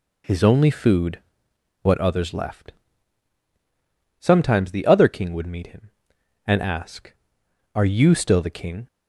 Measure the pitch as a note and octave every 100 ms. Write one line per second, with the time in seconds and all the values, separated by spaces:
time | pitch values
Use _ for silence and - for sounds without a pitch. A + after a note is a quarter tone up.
0 | _ _ - F#2 G#2 B2+ D3+ - A#2 F#2
1 | E2+ - _ _ _ _ _ _ G2 F#2
2 | F#2 F2+ E2+ F2+ E2 - - _ _ _
3 | _ _ _ _ _ _ _ _ _ _
4 | _ _ - F3+ C#3+ G#2+ F#2 G2 A#2 G3
5 | C3+ - F2+ E2+ E2+ E2+ E2+ - G#2+ _
6 | _ _ _ _ - G2+ F#2+ E2 - -
7 | - _ _ _ _ _ _ G#2+ G2 G2+
8 | D#3+ E3+ - F2+ E2+ - E2+ F2+ B2 _